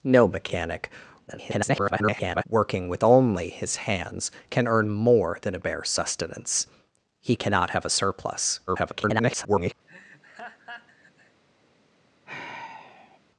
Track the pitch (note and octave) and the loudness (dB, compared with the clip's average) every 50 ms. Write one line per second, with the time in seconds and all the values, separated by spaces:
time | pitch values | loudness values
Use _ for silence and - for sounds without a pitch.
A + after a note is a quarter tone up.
0 | - C3+ B2+ B2+ A2+ F#2+ F2+ F2 - - - F2 E2 E2 E2 - - - - - | 4 6 8 8 8 6 4 -4 -6 -4 -4 -4 -2 -4 -6 -8 -10 -14 -14 -20
1 | - - - _ _ - - - - - - G2+ G#2+ - - - G2+ G2+ - - | -20 -20 -20 _ _ -18 -16 -16 -10 -6 -4 -4 0 0 0 0 0 -2 0 0
2 | G2+ G#2+ - - G2+ F#2 F2+ F#2+ - - A2 A2+ G#2 - - F#2+ F2+ F2+ F2+ - | 0 0 0 0 -4 -4 -2 -4 -4 0 2 0 2 2 -2 -4 -2 -4 -2 2
3 | A2 A2+ B2 C3 C3 A#2+ G2+ F2 E2+ F2 - - - - - - - - G2+ F2+ | 6 8 8 8 6 4 2 0 -2 -4 -6 -8 -6 -6 -6 -6 -4 -4 -4 -4
4 | F2 - F#2 F#2 - - - - - _ - C3 A#2+ A#2 A2+ A2+ G#2+ G#2+ G#2 G#2 | -4 -8 -8 -8 -8 -8 -10 -14 -16 _ 0 0 2 4 2 2 2 2 0 2
5 | A2+ A#2+ B2 A2 F2+ E2 F2 - - G#2+ F#2 F2 - F2 D#2 D#2 D#2 - - - | 6 6 6 6 4 0 -4 -4 -6 -6 -6 -4 -4 -4 -4 -4 -4 -4 -2 -2
6 | E2+ - - - E2+ - - - - - - - - _ _ _ _ _ _ _ | -2 -4 -4 -6 -6 -8 -8 -12 -8 -4 -4 -4 -4 _ _ _ _ _ _ _
7 | _ _ _ _ _ - A#2+ - - B2 G#2 F#2 F2+ - - F2+ - E2 - - | _ _ _ _ _ -2 -2 0 0 0 2 2 2 2 -2 -4 -2 -2 -2 0
8 | G2 G2 - - - - - - - - - - _ - F#2 - F2 - - - | 0 -2 -2 -4 -8 -8 -6 -4 -4 -4 -4 -6 _ -6 -2 -2 -2 -4 -4 -2
9 | - G#2 G#2+ A2+ A2+ C3 - - - - G2+ F#2 F2 - - _ _ _ - - | 0 2 2 4 2 2 -2 -2 0 0 0 2 2 -2 -6 _ _ _ -20 -20
10 | - - - _ _ - - - A#3 A#3 - _ _ - A#3+ A#3 _ _ _ _ | -20 -20 -20 _ _ -20 -20 -18 -18 -18 -18 _ _ -18 -18 -18 _ _ _ _
11 | _ _ _ _ _ _ _ _ _ _ _ _ _ _ _ _ _ _ _ _ | _ _ _ _ _ _ _ _ _ _ _ _ _ _ _ _ _ _ _ _
12 | _ _ _ _ _ - - B5 A#5+ A#5+ A#5+ A#5+ A#5 A#5 A#5 - B5 - - - | _ _ _ _ _ -16 -16 -14 -14 -14 -16 -16 -16 -16 -18 -20 -20 -20 -20 -20
13 | - _ _ _ _ _ _ | -20 _ _ _ _ _ _